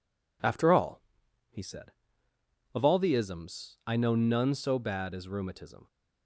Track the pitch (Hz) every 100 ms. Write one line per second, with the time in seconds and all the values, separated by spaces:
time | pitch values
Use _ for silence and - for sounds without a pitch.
0 | _ _ _ _ 117 - 160 175 85 -
1 | _ _ _ _ _ - 92 71 65 _
2 | _ _ _ _ _ _ _ 123 139 180
3 | 185 127 98 85 82 - - - - 117
4 | 117 117 117 117 127 139 - 127 110 95
5 | 95 92 92 101 92 - 80 50 - _
6 | _ _